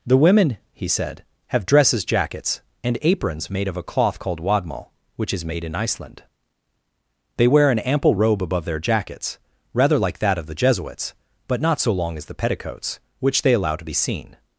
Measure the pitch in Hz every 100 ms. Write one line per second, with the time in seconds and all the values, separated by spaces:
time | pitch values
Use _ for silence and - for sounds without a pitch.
0 | - 131 160 214 165 107 _ _ 90 -
1 | 78 69 _ _ _ 123 95 143 139 117
2 | - 104 78 82 - - _ _ 123 117
3 | 160 185 98 78 - 95 95 90 - -
4 | 110 - 98 82 87 104 87 62 - _
5 | _ - 110 92 82 82 82 85 113 -
6 | 69 - _ _ _ _ _ _ _ _
7 | _ _ _ - 120 147 143 113 127 143
8 | 165 98 110 101 90 90 82 80 98 110
9 | - 69 - - _ _ _ 113 143 143
10 | 95 - 104 87 78 78 127 107 71 62
11 | - _ _ _ - 120 165 151 127 95
12 | 85 80 - - 117 90 80 62 - -
13 | _ _ 135 - 135 113 85 78 82 80
14 | - 87 62 - _